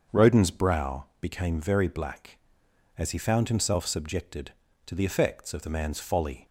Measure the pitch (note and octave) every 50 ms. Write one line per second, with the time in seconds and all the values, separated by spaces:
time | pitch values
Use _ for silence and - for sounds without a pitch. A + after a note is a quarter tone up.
0 | _ _ - G#2 A2 A#2+ A#2 A#2 F#2+ E2+ - - F#2+ F#2 E2+ D#2 C#2+ C2+ C2+ C2
1 | - _ _ _ - E2+ - - F2+ E2+ E2 D#2+ D#2 G2+ G2 G2+ F#2+ E2+ - D#2
2 | D2+ C#2 - - - - - _ _ _ _ _ _ _ _ _ _ _ _ -
3 | F2 - - E2+ - - A2 A#2 A#2 A2+ A#2 G#2+ - - G2 F2 - - - F2+
4 | D2+ D2+ F#2 F2 - _ - D2 C#2 - - _ _ _ _ _ _ - F2 F2
5 | G2 F#2 - - D3+ - - - - - - D2+ - D#2+ D#2 D#2+ D#2 D#2 D2 -
6 | - - F#2+ F2 D#2+ C#2+ C2+ - - _